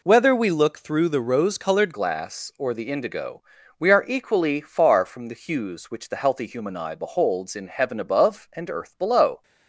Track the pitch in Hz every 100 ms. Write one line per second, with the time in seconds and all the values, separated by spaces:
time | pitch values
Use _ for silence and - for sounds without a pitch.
0 | 175 233 262 247 220 156 151 - - 151
1 | 170 147 120 131 185 202 - 190 208 113
2 | 90 78 80 - - _ 135 113 113 143
3 | 120 80 64 - _ _ _ _ 170 202
4 | - 254 - 202 160 147 - - 160 104
5 | 90 123 120 117 - 151 101 85 - 113
6 | - - 139 131 110 120 101 90 80 80
7 | 85 - 139 92 92 104 95 - 127 117
8 | 92 95 190 202 _ - 175 160 - _
9 | 196 240 104 67 _ _